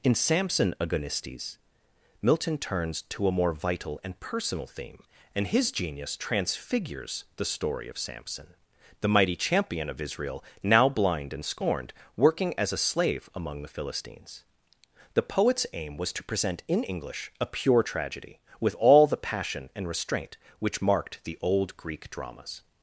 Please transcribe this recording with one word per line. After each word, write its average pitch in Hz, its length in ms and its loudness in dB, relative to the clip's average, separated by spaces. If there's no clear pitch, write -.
In 123 120 6
Samson 160 640 2
Agonistes 73 760 -4
Milton 156 340 2
turns 82 460 -4
to - 240 -2
a 95 40 4
more 90 220 2
vital 78 500 -4
and 92 160 -10
personal 95 460 -6
theme, - 380 -14
and 101 100 2
his 233 260 2
genius 71 460 -6
transfigures 98 1080 -4
the 101 100 -2
story 67 420 -4
of 60 120 -12
Samson, - 560 -10
the 104 80 2
mighty 98 260 6
champion 85 560 0
of 71 100 -8
Israel, 71 420 -6
now 113 260 6
blind 85 440 0
and 73 120 -8
scorned, 90 480 -4
working 165 400 2
as 101 160 -2
a - 80 -4
slave 156 540 -2
among 73 260 -6
the 71 140 -12
Philistines. - 680 -8
The - 80 4
poet's 240 500 2
aim 76 260 -8
was 87 160 -2
to - 100 -8
present 95 440 -2
in 202 160 0
English - 540 -8
a 123 80 0
pure 120 380 4
tragedy, - 560 -6
with 101 160 2
all 143 320 10
the 139 80 2
passion 87 580 -6
and 92 140 -4
restraint - 480 -6
which 107 200 -2
marked 98 440 0
the 82 180 -6
old 95 340 2
Greek - 320 -10
dramas. - 540 -12